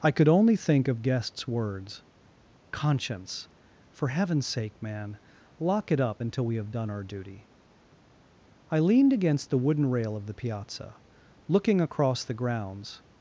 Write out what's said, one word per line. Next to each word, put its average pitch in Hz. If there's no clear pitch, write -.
I 156
could 151
only 208
think 143
of 117
Guest's 127
words: 101
"Conscience! 123
For -
Heaven's 156
sake, 107
man, 104
lock 185
it 143
up 120
until 120
we 117
have 107
done 110
our 101
duty." 98
I 160
leaned 233
against 175
the 143
wooden 143
rail 113
of 104
the 107
piazza, -
looking 196
across 135
the 117
grounds. 107